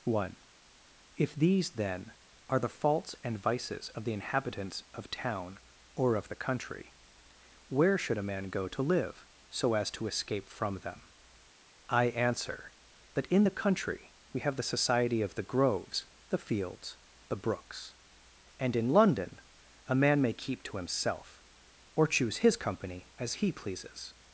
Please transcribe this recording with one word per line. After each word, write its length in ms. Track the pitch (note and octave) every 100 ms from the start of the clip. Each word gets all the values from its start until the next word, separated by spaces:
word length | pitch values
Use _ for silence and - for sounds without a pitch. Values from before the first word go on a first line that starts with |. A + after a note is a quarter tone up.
One 340 | - G#2+ F2+ - - - - - - - -
If 200 | - D3+
these, 360 | - E3 G3 F3
then, 420 | A#2 G2+ F#2 F#2+ - - - -
are 100 | C3
the 100 | A#2+
faults 460 | - D3 D#3 - -
and 140 | B2 G#2+
vices 520 | A2+ B2 - F#2+ -
of 140 | -
the 100 | A2
inhabitants 720 | G#2 - C3+ C3+ G#2+ F#2+ - -
of 180 | - G2+
town 480 | - B2+ G2+ F2+ F#2+ - - -
or 200 | - B2+
of 120 | G#2+ -
the 80 |
country, 600 | - - B2+ - - - - - - - - - - -
where 280 | C3 F3+ F#3+
should 200 | - G#2+
a 60 |
man 260 | G2+ G2 G2
go 180 | G2 F#2+
to 140 | -
live, 460 | C3+ F3+ F#2 - - - -
so 260 | - B2+
as 160 | A2 G#2
to 160 | - G#2+
escape 420 | - - G#2 F#2+
from 300 | - G#2 F#2+
them? 240 | F#2+ F2 - - - - - - - - -
I 180 | A#2+
answer, 680 | B2 A#2 B2 A#2+ - - - - - - -
that 140 | - -
in 180 | F#3
the 60 | G3+
country 640 | - G#3 F#3 - E2 - - -
we 80 | B2+
have 160 | D3 C3+
the 60 |
society 600 | - A#2+ - B2 A#2+ A2+
of 140 | G2+ -
the 60 |
groves, 640 | F#2 B2+ C3+ F#2+ - - - - -
the 80 | F#3
fields, 580 | - G#2 F2+ G2 - - - - -
the 80 | G#2+
brooks, 580 | A2+ G2+ - - - - - - - - - -
and 180 | B2+ A#2
in 120 | A#2
London 540 | F3 A3 G#2 F2+ - - - - - -
a 100 | C3
man 260 | C#3+ D3
may 100 | B2
keep 320 | G#2+ - B2+
to 140 | - G2+
himself, 680 | F2 - A#2 E2+ - - - - - - -
or 140 | - D#3
choose 300 | - A#2+ -
his 180 | A#3 -
company 560 | A2+ F#2 F#2 F2+ - -
as 160 | A#2+
he 180 | - G3+
pleases. 640 | - G#2 F2+ - - - - -